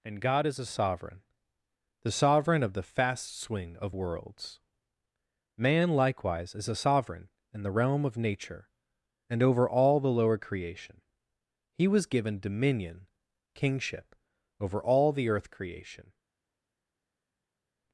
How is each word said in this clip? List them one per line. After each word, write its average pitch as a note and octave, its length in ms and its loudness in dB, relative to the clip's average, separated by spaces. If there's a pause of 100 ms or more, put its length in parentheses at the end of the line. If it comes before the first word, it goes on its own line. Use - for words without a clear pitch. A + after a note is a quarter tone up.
And G#2 180 -10
God C3+ 260 0
is C#3 120 -4
a B2 80 -8
Sovereign F#2 560 -4 (800)
the A2+ 100 -2
sovereign D3+ 500 4
of G#2 100 0
the F#2+ 100 -4
fast - 560 -4
swing F2+ 380 -8
of F#2+ 200 -8
worlds. - 640 -8 (1000)
Man D#3 320 2
likewise A2+ 640 0
is G#2 140 -8
a A#2 80 -2
sovereign A#2+ 560 0 (200)
in G2+ 120 -10
the G2 80 -4
realm C3+ 340 2
of A#2 120 -4
nature, G2+ 520 -6 (600)
and A#2+ 120 0
over B2 260 4
all C3+ 320 4
the C3+ 120 2
lower A2+ 260 4
creation. F2+ 640 -10 (720)
He F3 140 2
was G3 180 4
given G#2+ 340 0
dominion, G2 680 -2 (480)
kingship, - 600 -4 (440)
over G2+ 240 -4
all C#3 280 4
the C3+ 180 -2
earth G#2 200 -2
creation. - 640 -14 (1800)